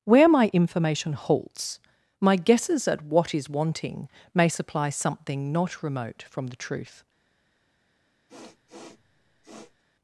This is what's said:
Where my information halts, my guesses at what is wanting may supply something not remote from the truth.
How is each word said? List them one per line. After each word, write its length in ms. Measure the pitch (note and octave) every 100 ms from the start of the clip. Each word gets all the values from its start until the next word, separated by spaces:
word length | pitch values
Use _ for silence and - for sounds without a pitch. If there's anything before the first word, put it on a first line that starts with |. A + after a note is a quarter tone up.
Where 220 | - B3 E4
my 220 | D4+ G#3+
information 600 | F3 E3+ F3+ E3 D3+ D#3+
halts, 680 | C#3+ - D3 - - - - _ _ _ _
my 160 | G3 F#3+
guesses 500 | D#3+ A#3 - D#4 -
at 160 | D3+
what 320 | D3+ D#3+ D#3+
is 160 | D#3 C3+
wanting 600 | C#3+ D#3+ D#3 - - D3 _ _
may 140 | F3+ E3+
supply 440 | - D#3+ D#3+ C#3+
something 640 | - D#3+ - - C#3 C#3
not 320 | E3 F3+ -
remote 400 | D#3 C3 A2+ - -
from 200 | - B2+
the 80 | B2
truth. 480 | - C3+ A#2+ - _ _ _ _ _ _ _ _ _ _ _ _ _ - - _ _ - - - _ _ _ _ - - - _ _ _